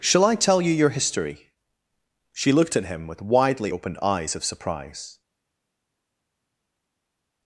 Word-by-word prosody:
Shall 180 +3 +5
I 220 - +4
tell 195 -4 +3
you 170 - +1
your 155 -2 +3
history?" 75 - -4 0.8
She 135 - +1
looked 165 +4 +3
at 95 - -1
him 80 -3 -10
with 80 +1 -14
widely 125 -1 +1
opened 90 -1 -8
eyes 95 -5 -2
of - - -8
surprise. - - -8
130 Hz, 130 wpm, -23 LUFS, -, 0.8 s, Shall